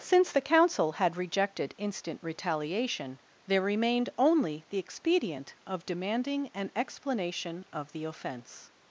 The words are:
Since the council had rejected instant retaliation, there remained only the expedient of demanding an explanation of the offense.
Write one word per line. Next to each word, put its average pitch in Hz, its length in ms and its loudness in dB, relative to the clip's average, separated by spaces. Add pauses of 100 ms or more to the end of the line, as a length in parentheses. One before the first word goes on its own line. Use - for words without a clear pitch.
Since 359 280 6
the 277 100 2
council 302 520 4
had 170 220 2
rejected 180 640 -2
instant 190 460 -6
retaliation, 160 960 -4 (240)
there 190 160 2
remained 233 560 0
only 240 520 4
the 202 100 -2
expedient 190 760 -2 (140)
of 180 180 -6
demanding 240 720 -2
an 196 200 -4
explanation 185 960 -4
of 147 200 -6
the 156 140 -6
offense. 147 680 -10 (180)